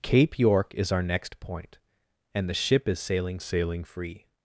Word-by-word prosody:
Cape 135 +4 +4
York 100 -5 +4
is 100 -2 -2
our 90 -1 +1
next 90 +1 -4
point, - - -12 0.6
and 100 -3 -2
the 90 - -4
ship 135 -2 +2
is 95 -5 0
sailing 90 -1 -3
sailing 85 -1 -3
free. 85 -1 -11
90 Hz, 175 wpm, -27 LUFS, 90-100 Hz, 0.6 s, Cape